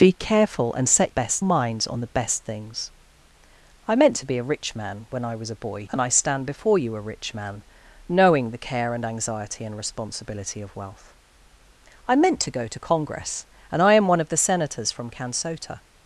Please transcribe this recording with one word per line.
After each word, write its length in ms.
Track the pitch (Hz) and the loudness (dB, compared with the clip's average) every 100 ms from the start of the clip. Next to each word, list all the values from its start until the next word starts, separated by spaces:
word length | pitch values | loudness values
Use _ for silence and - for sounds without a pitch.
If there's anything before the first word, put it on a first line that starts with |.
Be 120 | 185 | 8
careful 600 | 185 - 214 214 - 117 | 6 2 4 4 2 -2
and 160 | - 131 | 0 2
set 260 | - 190 | 4 4
best 340 | - 117 - | 0 -2 -2
minds 420 | 190 165 120 110 - | 2 2 0 -2 -4
on 140 | 117 | -4
the 100 | 117 | -4
best 340 | 131 113 - | -4 -2 -4
things. 460 | - 107 107 113 - - _ _ _ _ - _ _ - - | -6 -10 -10 -10 -12 -14 _ _ _ _ -20 _ _ -12 0
I 60 | |
meant 220 | 226 294 - | 6 6 4
to 100 | 135 | -2
be 120 | 123 | -4
a 160 | 123 | -2
rich 200 | 147 - | -4 -4
man 320 | 117 104 101 110 | -8 -8 -10 -8
when 120 | 131 | -6
I 120 | 120 113 | -4 -6
was 160 | 113 | -8
a 100 | 107 | -8
boy 240 | 113 101 104 | -8 -8 -6
and 80 | 139 | -4
I 120 | 123 | 0
stand 340 | - 156 135 | 0 0 -4
before 340 | 135 139 220 202 | -6 -4 2 2
you 160 | 117 | 2
a 60 | 107 | -6
rich 320 | 107 - - | -8 -10 -10
man, 320 | 110 104 101 - - - - - | -8 -10 -12 -18 -20 -20 -20 0
knowing 440 | 175 190 151 117 | 6 6 6 0
the 80 | 120 | -8
care 340 | - 123 120 | -6 -2 -2
and 100 | 120 | -2
anxiety 600 | 117 113 113 107 104 - | -4 -4 -6 -6 -8 -10
and 100 | 110 | -10
responsibility 840 | 107 107 - 107 - 110 104 98 107 | -8 -8 -8 -8 -10 -10 -8 -8 -10
of 160 | 101 - | -12 -12
wealth. 380 | 98 95 - _ _ _ _ _ _ _ - - - | -14 -14 -20 _ _ _ _ _ _ _ -20 -12 2
I 100 | 262 | 4
meant 220 | 370 294 | 4 2
to 100 | - | -4
go 160 | 127 113 | -4 -6
to 120 | - | -8
Congress, 680 | - 165 147 - - - - - - | 0 0 0 -8 -8 -10 -12 -20 -6
and 100 | 151 | 4
I 140 | 196 | 6
am 140 | 214 190 | 6 6
one 120 | 175 | 4
of 80 | 156 | 2
the 80 | 160 | 0
Senators 560 | - 180 147 - 107 | 2 0 0 -4 -6
from 160 | - 120 | -6 -12
Kansota. 720 | - 123 120 165 165 - - _ _ | -10 -8 -6 -6 -8 -10 -14 _ _